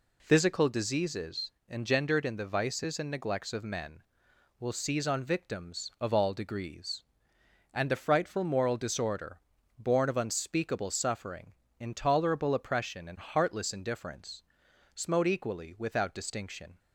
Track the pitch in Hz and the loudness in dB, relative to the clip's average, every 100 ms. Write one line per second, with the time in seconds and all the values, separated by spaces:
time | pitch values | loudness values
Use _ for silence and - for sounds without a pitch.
0 | _ _ - 156 175 - 147 117 104 139 | _ _ 6 6 6 2 2 2 -2 -2
1 | 175 101 82 - - _ _ 117 117 131 | -2 -4 -6 -8 -10 _ _ -8 2 2
2 | 143 156 131 107 98 101 120 - 160 160 | 4 2 0 -4 0 0 0 -2 -4 -4
3 | 147 143 110 98 - 110 107 95 76 80 | -6 -4 -2 -2 -2 -6 -4 -6 -6 -14
4 | _ _ _ _ _ _ 120 - 147 147 | _ _ _ _ _ _ -6 -4 -2 0
5 | 147 135 127 175 - 95 87 85 - _ | 0 -2 0 -4 -2 -8 -8 -10 -12 _
6 | 117 110 98 101 98 104 90 82 - - | 2 4 4 0 -4 -4 -6 -8 -10 -10
7 | _ _ _ _ _ _ _ - 135 127 | _ _ _ _ _ _ _ -2 0 0
8 | - 151 - 196 185 131 127 120 117 - | 6 4 4 -2 2 4 4 2 -2 0
9 | 113 101 80 - _ _ _ - 117 127 | 0 -2 -6 -14 _ _ _ -6 4 4
10 | 135 123 117 - - 160 165 120 98 - | 4 2 0 -4 0 -2 0 -2 -2 0
11 | 131 117 101 87 - _ _ _ 120 117 | 0 -2 -6 -12 -14 _ _ _ -10 0
12 | 143 147 165 156 147 131 - 123 - 92 | 4 4 4 2 2 0 0 -2 -2 -10
13 | 85 90 - 156 170 107 - 98 95 117 | -12 -12 0 2 2 0 -6 -4 -4 -4
14 | 90 69 - - _ _ _ _ _ - | -8 -12 -16 -18 _ _ _ _ _ -10
15 | - 170 175 185 113 92 82 95 113 117 | 0 2 4 0 -2 -6 -8 -6 -2 0
16 | 95 - - 110 98 - 85 90 _ | 0 -2 -8 -8 -8 -12 -14 -20 _